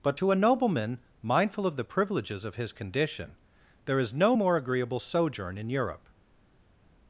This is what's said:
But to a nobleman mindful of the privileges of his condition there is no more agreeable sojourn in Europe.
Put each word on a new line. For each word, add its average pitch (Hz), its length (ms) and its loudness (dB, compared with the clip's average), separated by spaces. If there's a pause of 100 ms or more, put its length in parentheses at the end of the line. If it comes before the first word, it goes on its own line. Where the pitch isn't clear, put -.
But 139 140 0
to 190 140 2
a 190 60 4
nobleman 190 640 2 (180)
mindful 185 460 0
of 160 80 0
the 127 80 -4
privileges 117 640 -2
of 107 100 -8
his 117 160 -6
condition 104 680 -4 (500)
there 135 120 0
is 117 140 0
no 202 240 4
more 185 220 4
agreeable 127 420 -2
sojourn 113 580 -2
in 110 120 -6
Europe. 117 400 -4 (1000)